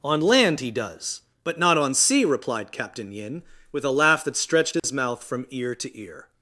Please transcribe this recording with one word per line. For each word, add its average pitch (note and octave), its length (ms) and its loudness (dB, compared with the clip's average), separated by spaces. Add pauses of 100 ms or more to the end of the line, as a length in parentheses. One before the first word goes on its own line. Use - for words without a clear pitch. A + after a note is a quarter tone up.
"On D3+ 160 0
land F#3 420 4
he B2 100 -6
does, G#2 500 -8 (220)
but D#3+ 160 -6
not E3+ 180 4
on C#3+ 160 0
sea," C4 320 4
replied A#2+ 460 -2
Captain G#2 400 -10
Yin, G#2+ 320 -10 (280)
with C#3 140 -6
a C#3 60 2
laugh D3+ 320 4
that C#3 140 -4
stretched D#3+ 400 0
his E3 180 -2
mouth B2+ 320 -4
from B2+ 260 -6
ear B2 240 -6
to - 260 -12
ear. F2 280 -16 (140)